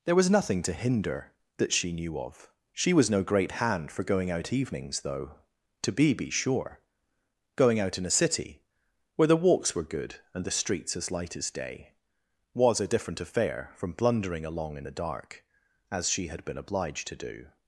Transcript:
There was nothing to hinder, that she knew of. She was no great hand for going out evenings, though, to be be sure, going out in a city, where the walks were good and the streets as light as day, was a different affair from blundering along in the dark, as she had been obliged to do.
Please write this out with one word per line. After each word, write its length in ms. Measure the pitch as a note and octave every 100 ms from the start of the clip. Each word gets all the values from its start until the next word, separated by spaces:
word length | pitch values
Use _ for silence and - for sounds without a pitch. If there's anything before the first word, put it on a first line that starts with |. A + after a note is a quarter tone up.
There 120 | -
was 160 | F3 F3+
nothing 320 | G3+ - F#2
to 100 | F2
hinder, 600 | E2 A#2+ A#2+ F2 C#2 - _ _ -
that 140 | -
she 200 | - F2+
knew 260 | E2+ E2 D2
of. 320 | B1+ - - _ _
She 180 | - F3
was 200 | F3 A2
no 120 | G2+
great 300 | F2+ G2+ F2+
hand 380 | - A#2 F#2 D2
for 120 | -
going 280 | F#2+ F#2+ F2+
out 200 | E2+ -
evenings, 500 | B2+ C3 D2 C#2 C#2
though, 340 | D2 C2+ C#2 - _ _ _ _
to 80 | -
be 240 | G2+ D3+
be 160 | A2 C#2+
sure, 500 | - C3 B2 - - _ _ _ _ _ _ _
going 240 | - B2+ A2+
out 200 | F#2+ -
in 60 |
a 120 | F2+ -
city, 460 | E3+ - - D2+ _ _ _ _ _
where 120 | - D#3
the 100 | E3
walks 380 | F3+ D#3 -
were 220 | F2 D#2+ D2+
good 180 | B1+ - _
and 100 | F#2
the 60 | F#2+
streets 460 | - - F#2 -
as 160 | F2+ -
light 240 | F2+ F2
as 160 | D2+ -
day, 420 | - C2 B1+ - _ _ _ _ _ _
was 260 | A#2+ B2 G#2
a 60 | G2
different 340 | A2+ - E2+
affair 520 | E2+ - G2 A#1+ -
from 160 | - F2+
blundering 520 | E2+ A#2+ A#2 F#2+ E2+
along 320 | D#2 E2 D#2
in 100 | D2
the 80 | C#2+
dark, 520 | C#2 E2+ A#1+ - - _ _ _ _ _
as 180 | F#2+ E2
she 180 | - E2+
had 180 | D#2+
been 120 | - C2+
obliged 480 | C#2 G2 E2 C#2 -
to 100 | B1+
do. 320 | B1+ A1 D2+ _